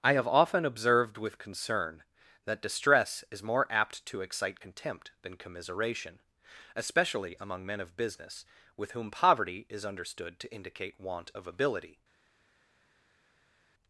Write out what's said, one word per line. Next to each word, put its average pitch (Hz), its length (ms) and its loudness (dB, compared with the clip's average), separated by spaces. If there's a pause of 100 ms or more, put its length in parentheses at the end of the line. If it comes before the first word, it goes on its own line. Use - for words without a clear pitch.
I 131 100 6
have 127 140 4
often 160 380 6
observed 117 540 4
with 107 180 -4
concern, 90 640 -4 (420)
that 107 160 -4
distress - 680 4
is 101 140 -10
more 117 280 0
apt 107 360 2
to 98 140 -6
excite 95 380 -4
contempt 95 540 -10 (120)
than 92 140 -12
commiseration, 90 840 -6 (560)
especially 107 640 0
among 95 260 -8
men 101 140 -6
of 87 160 -10
business, - 480 -6 (320)
with 104 160 -6
whom 113 180 -6
poverty 107 580 4
is 104 160 -10
understood 87 540 -10
to - 160 -12
indicate 95 460 -12
want 90 320 -8
of 92 140 -12
ability. 90 520 -2 (1900)